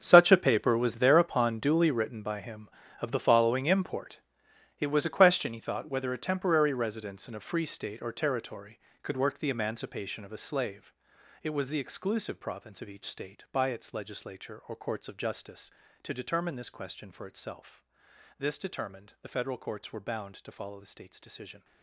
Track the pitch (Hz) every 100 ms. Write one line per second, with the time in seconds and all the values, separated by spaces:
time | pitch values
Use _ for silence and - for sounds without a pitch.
0 | - 175 175 180 139 110 127 117 120 113
1 | 127 156 170 131 120 113 139 160 170 117
2 | 110 120 107 104 104 107 107 - - -
3 | 117 131 - 117 117 127 139 196 180 101
4 | - - _ _ _ _ _ _ 147 147
5 | 156 - 180 - 123 113 - 107 151 135
6 | 127 127 - 185 185 160 151 131 113 107
7 | 101 98 - 107 - 165 160 - 107 107
8 | 120 - 147 123 - 101 101 - _ _
9 | - 131 139 - 147 117 107 117 - 113
10 | 98 - 98 107 - 143 120 101 - _
11 | _ _ - - 156 151 135 151 127 -
12 | 190 220 - - - 98 107 101 104 101
13 | - - 95 104 - 135 131 117 - 110
14 | 104 101 107 98 - 107 - 113 - 107
15 | - 101 113 - - 90 - _ _ _
16 | - 123 127 170 175 131 120 - 95 -
17 | 101 - 98 - - 95 - - _ _
18 | _ - - _ 139 - 180 - 104 98
19 | 104 _ - 135 123 123 - 107 - 110
20 | 101 113 98 98 - - 110 101 101 -
21 | 95 - 107 - 98 101 _ _